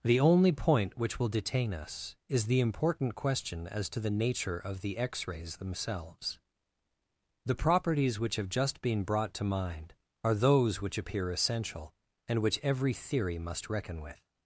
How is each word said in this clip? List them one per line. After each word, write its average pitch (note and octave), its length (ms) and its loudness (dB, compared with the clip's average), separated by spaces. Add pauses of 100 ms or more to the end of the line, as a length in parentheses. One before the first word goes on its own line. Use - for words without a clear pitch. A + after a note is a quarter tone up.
The A#2+ 160 4
only F3 320 8
point B2 460 2
which A#2 220 -2
will A#2+ 100 2
detain A2 440 -2
us - 420 -10 (120)
is A2+ 200 0
the B2+ 120 4
important C3 540 0
question F2 540 -4
as G#2 220 -4
to - 100 -4
the A2 100 -2
nature G#2 480 0
of F#2+ 240 -6
the G2 160 -4
X B2 300 -4
rays E2 300 -8
themselves; F#2 800 -6 (1040)
the B2+ 80 0
properties D3 640 2
which A2+ 180 -2
have G2 120 -4
just C3 320 -2
been A2 220 0
brought G#2 320 0
to - 80 -4
mind F#2 500 -2 (300)
are A2+ 100 4
those A#2+ 480 4
which G2+ 160 -4
appear F#2+ 320 -4
essential F2+ 640 -4 (340)
and A#2 140 2
which G#2+ 220 2
every C3+ 300 2
theory F#2+ 440 -2
must E2 320 -6
reckon F#2 320 -4
with. - 200 -12 (240)